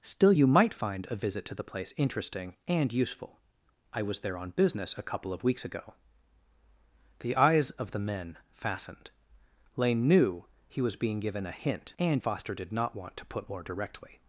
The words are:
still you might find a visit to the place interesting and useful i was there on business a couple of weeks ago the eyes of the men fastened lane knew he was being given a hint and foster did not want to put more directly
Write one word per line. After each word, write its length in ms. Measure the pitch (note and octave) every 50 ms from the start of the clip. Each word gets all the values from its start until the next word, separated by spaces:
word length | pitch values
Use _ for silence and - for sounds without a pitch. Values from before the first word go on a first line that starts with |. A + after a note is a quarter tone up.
| -
still 300 | - - - G3 G3
you 160 | G3+ D#3 C#3
might 260 | C3 C3+ F3 A3+ A3+ -
find 320 | - - G#2 G2 F#2+ F#2 -
a 60 | B2
visit 280 | G2 A2+ G#2 F#2+ G2+ -
to 80 | - G2+
the 100 | - -
place 300 | - - F#2+ F2+ - -
interesting 580 | - C#3+ B2+ - A2+ - - - F#2+ F#2 F2+ - _ _
and 260 | - F3 E3 D3 A#2
useful 480 | A2+ B2 B2 - - - - - _ _ _ _ _ _ _ _ _ _ _ _
i 100 | - A#2
was 180 | G#2+ G2+ G2+ -
there 180 | - G2+ F2+
on 140 | F2+ F2+ F2+
business 460 | - - F#3+ F3+ - G#2 F#2 - -
a 40 | -
couple 320 | - - - F#2+ - F#2+ F#2
of 100 | E2+ -
weeks 200 | B2+ B2+ - -
ago 300 | G2 - F#2 - - - _ _ _ _ _ _ _ _ _ _ _ _ _ _ _ _ _ _ _ _ _ _ _ _ _
the 160 | - A#2+ B2
eyes 340 | C3 C3 D#3 E3 D#3 C#3 -
of 200 | - - A#2+ G2
the 80 | - G#2
men 380 | G2+ G#2 G#2 F#2+ F2 E2+ D#2+ - _ _
fastened 580 | _ - - G#2+ F#2+ - - - - - _ - _ _ _ _ - - _ _ _ _ _ _ _
lane 320 | - B2 B2 A#2+ A#2 A#2+
knew 380 | C#3 F3 F#3 C#3 G2 F2 F2 - _ _ _ _
he 120 | _ - C#3
was 160 | B2+ A#2 -
being 240 | - A#2+ A2 G#2+ G#2+
given 260 | G2+ G#2+ G2 G#2 F#2+
a 60 | F2
hint 420 | E2 - - D3 A2 D#2+ - - -
and 260 | - F3 E3+ D3+ B2+
foster 360 | - A#2+ G#2 - - - G2
did 180 | F#2 F#2 F2+
not 220 | G#2+ A#2 A#2 - -
want 220 | G#2 F#2 F#2 -
to 80 | - -
put 240 | - - G#2+ G2 -
more 140 | G2+ F2+
directly 580 | E2 - F2+ F#2 G#2 - - - - - - _ _